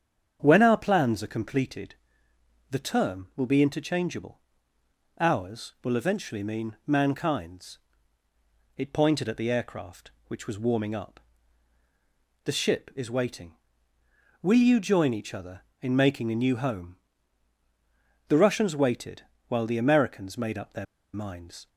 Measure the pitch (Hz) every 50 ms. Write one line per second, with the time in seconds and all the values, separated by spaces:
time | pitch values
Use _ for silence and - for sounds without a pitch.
0 | _ _ _ _ _ _ _ _ - 143 156 196 233 233 220 214 - - 196 180
1 | 139 120 110 92 - - - 117 101 - - 139 131 - - 110 95 - - _
2 | _ _ _ _ _ _ _ _ _ _ _ _ _ _ 135 135 - - - 240
3 | 202 110 92 95 95 _ _ - 131 117 139 143 143 143 - 160 143 - 175 175
4 | 180 165 - 110 - 92 - _ _ _ _ _ _ _ _ _ _ _ _ _
5 | _ _ _ _ 170 170 156 107 90 92 110 117 - - _ _ _ 127 123 120
6 | 117 175 208 196 - - - 104 101 107 110 110 113 113 110 _ _ - 143 143
7 | 143 139 139 - - 170 147 113 85 82 92 90 - - - _ _ _ _ _
8 | _ _ _ _ _ _ _ _ _ _ _ _ _ _ _ - 135 139 - -
9 | 151 151 151 139 - 110 110 - 113 117 123 120 110 - - - 98 87 - -
10 | _ - _ _ _ _ 117 - - - 107 98 113 120 120 113 107 104 110 104
11 | 92 - _ - _ _ _ _ _ _ _ _ _ _ _ _ _ _ _ _
12 | _ _ _ _ _ _ _ _ _ - 135 - - 226 156 - _ - _ -
13 | 123 107 117 127 127 123 - - 90 82 80 _ _ _ _ _ _ _ _ _
14 | _ _ _ _ _ _ _ _ - 170 226 247 240 247 247 233 180 - 202 180
15 | 160 131 117 104 - - - 101 90 90 92 95 _ _ _ _ - 127 127 131
16 | 135 139 135 - 120 113 110 113 123 131 131 117 135 135 110 92 87 90 92 _
17 | _ _ _ _ _ _ _ _ _ _ _ _ _ _ _ _ _ _ _ _
18 | _ _ _ _ _ _ 151 151 196 208 - - 220 190 156 143 139 123 120 -
19 | - 101 95 - - _ _ _ _ _ 127 117 113 110 120 117 117 139 156 151
20 | 127 110 - - 101 95 - 120 117 110 107 104 - _ _ 107 98 _ _ _
21 | _ _ - 104 107 101 90 87 85 85 - - - _ _